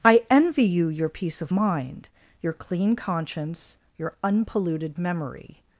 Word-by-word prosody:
I 230 +1 +9
envy 290 0 +6
you 175 -5 +3
your 160 0 -1
peace 165 -1 -6
of 175 +3 -2
mind, 185 -9 -1 0.3
your 165 -1 -1
clean 185 +7 0
conscience, 165 -4 -5 0.2
your 160 0 -6
unpolluted 190 -7 -1
memory. 175 -6 -5
175 Hz, 135 wpm, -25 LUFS, 160-210 Hz, 0.3 s, I